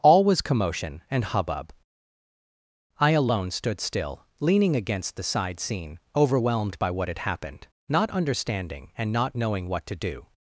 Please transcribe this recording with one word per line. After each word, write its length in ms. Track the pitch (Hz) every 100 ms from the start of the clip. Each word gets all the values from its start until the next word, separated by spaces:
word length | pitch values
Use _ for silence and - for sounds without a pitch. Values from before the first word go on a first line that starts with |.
All 200 | 151 180
was 180 | 202 190
commotion 640 | - 127 92 82 85 73 _
and 140 | 135
hubbub. 460 | 104 107 85 73 71 - _ _ _ _ _ _ _ _ _ _ _ -
I 140 | 147
alone 400 | 156 123 110 92
stood 280 | - 120 104
still, 460 | - 104 73 71 _ _
leaning 360 | 147 202 196
against 400 | 139 95 98 -
the 80 | -
side 360 | - 110 92 90
scene, 400 | - 104 80 80 _
overwhelmed 640 | 147 143 131 120 117 101 -
by 100 | 92
what 180 | 90 90
had 120 | 85
happened, 480 | 101 90 - 73 - _ -
not 220 | 156 214
understanding 840 | 190 156 120 - 101 87 71 - -
and 140 | 107
not 240 | 117 131
knowing 320 | 120 117 101 90
what 200 | 90 -
to 100 | 90
do. 320 | 95 67 - _